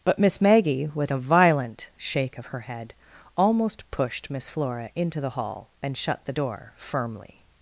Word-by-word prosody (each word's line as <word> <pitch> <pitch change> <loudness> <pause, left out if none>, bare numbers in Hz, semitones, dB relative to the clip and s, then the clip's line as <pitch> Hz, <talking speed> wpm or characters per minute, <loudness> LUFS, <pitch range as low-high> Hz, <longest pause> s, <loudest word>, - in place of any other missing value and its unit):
But 185 - +3
Miss 200 -2 +4
Maggie, 175 -9 +5
with 145 -1 -2
a 135 - 0
violent 140 -4 +4
shake 135 0 -2
of 120 - -12
her 130 -1 -9
head, 115 -2 -11 0.4
almost 220 +3 +2
pushed 135 +1 -3
Miss 135 -2 -2
Flora 120 -7 -5
into 170 -2 -2
the 135 -2 -4
hall - - -7
and 135 -2 -5
shut - - -1
the 140 - -5
door 125 -5 -5
firmly. 115 -7 -7
140 Hz, 175 wpm, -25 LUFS, 125-165 Hz, 0.4 s, Maggie